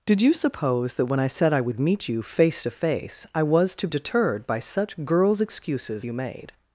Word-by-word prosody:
Did 210 -1 +4
you 275 +6 +7
suppose 130 - -1
that - - +1
when 135 +2 0
I 135 - +2
said 155 +3 +2
I 140 - +3
would 120 -1 -4
meet 175 +6 0
you 115 -1 -2
face 165 - +2
to 120 - -3
face 165 +3 -4
I 160 - +2
was 170 +5 +3
to 195 - -3
deterred 150 - -1
by 110 - -1
such 195 - -4
girl's 185 +7 +3
excuses 130 - -3
you 120 -1 -6
made? 125 -1 -8
155 Hz, 215 wpm, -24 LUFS, 125-190 Hz, -, you